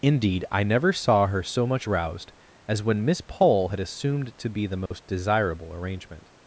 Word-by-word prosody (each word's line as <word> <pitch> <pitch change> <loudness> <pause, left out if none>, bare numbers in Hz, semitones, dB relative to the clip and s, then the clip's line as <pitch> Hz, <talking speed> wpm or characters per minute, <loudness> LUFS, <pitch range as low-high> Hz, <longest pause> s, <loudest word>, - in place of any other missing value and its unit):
Indeed, 110 -10 +2
I 100 +1 +2
never 120 - +4
saw 100 - +4
her 95 -1 -2
so 120 +6 0
much 130 -2 -2
roused 85 -4 -3 0.4
as 105 -1 -1
when 110 -1 +1
Miss 170 +6 +2
Pole 100 - +3
had 100 0 -5
assumed 140 +5 -4
to 120 - -5
be 105 0 -3
the 95 -1 -6
most 95 0 -8
desirable 90 -4 -1
arrangement. 90 -1 -10
105 Hz, 185 wpm, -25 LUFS, 95-120 Hz, 0.4 s, never